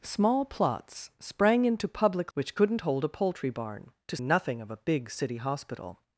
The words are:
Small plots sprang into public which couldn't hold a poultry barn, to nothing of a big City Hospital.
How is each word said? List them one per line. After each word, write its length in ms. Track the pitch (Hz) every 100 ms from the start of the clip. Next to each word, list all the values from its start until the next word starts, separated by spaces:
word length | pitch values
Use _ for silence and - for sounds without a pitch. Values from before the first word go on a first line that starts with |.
Small 440 | - - 208 269
plots 680 | 277 - 165 110 - - - _
sprang 460 | - - 202 240
into 220 | 247 226 190
public 460 | - 214 180 175
which 220 | - 135
couldn't 260 | - 208 226
hold 240 | 170 135
a 40 | 175
poultry 420 | - 190 175 135
barn, 420 | 117 113 101 120 _ -
to 80 | 151
nothing 440 | 127 175 156 117
of 80 | 107
a 80 | 110
big 320 | - 151 117
City 280 | - 127 117
Hospital. 640 | 131 139 - - 90 98 _